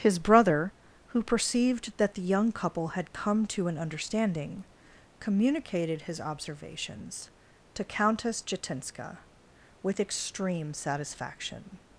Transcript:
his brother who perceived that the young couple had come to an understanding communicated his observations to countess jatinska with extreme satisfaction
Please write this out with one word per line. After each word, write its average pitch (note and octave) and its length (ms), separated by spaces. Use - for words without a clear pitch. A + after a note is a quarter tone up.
his G3 160
brother F#3+ 560
who A#3 120
perceived A#3+ 760
that G3+ 180
the F#3+ 80
young G3 280
couple E3 360
had E3+ 260
come G#3+ 320
to G3 220
an E3+ 100
understanding E3 880
communicated F3 800
his E3 180
observations - 1080
to G3+ 100
countess A3 580
jatinska - 760
with F#3+ 180
extreme F3+ 720
satisfaction - 1080